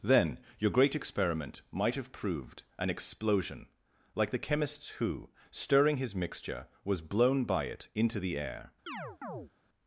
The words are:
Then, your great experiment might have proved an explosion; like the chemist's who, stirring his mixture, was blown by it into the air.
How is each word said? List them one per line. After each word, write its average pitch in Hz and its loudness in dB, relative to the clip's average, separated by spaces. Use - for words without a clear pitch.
Then, 101 4
your 104 4
great 139 6
experiment 85 -2
might 104 0
have 131 -8
proved 76 -6
an 92 -2
explosion; 92 -2
like 110 0
the 123 -2
chemist's - -2
who, 73 -2
stirring 143 4
his 123 -4
mixture, 73 -4
was 95 0
blown 123 2
by 90 0
it - -8
into 110 2
the 85 -2
air. 58 -8